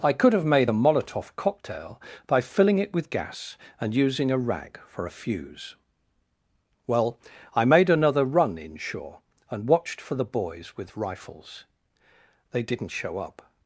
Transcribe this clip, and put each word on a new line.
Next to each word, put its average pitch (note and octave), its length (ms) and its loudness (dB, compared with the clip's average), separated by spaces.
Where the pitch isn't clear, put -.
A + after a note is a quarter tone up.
I D3 100 2
could A#3+ 200 4
have F3+ 120 0
made C#3 260 4
a A2+ 40 0
Molotov B2 600 0
cocktail F2 680 -6
by C3 160 2
filling G3 380 4
it - 140 -4
with E3 180 -4
gas - 480 -8
and A2 140 -2
using C3+ 360 2
a C3 60 2
rag A#2 500 -4
for F2 200 -8
a E2+ 40 -8
fuse. D2 640 -8
Well, A#2 320 0
I A#2 100 4
made E3+ 240 6
another D3+ 340 4
run C3+ 360 0
inshore D#2 600 -12
and A2 180 -6
watched E3 320 0
for - 160 -8
the B2+ 100 -2
boys F2 520 -8
with G2 200 -12
rifles. F#2 680 -10
They B2 120 -2
didn't A2+ 260 -4
show F2 280 -8
up. - 340 -10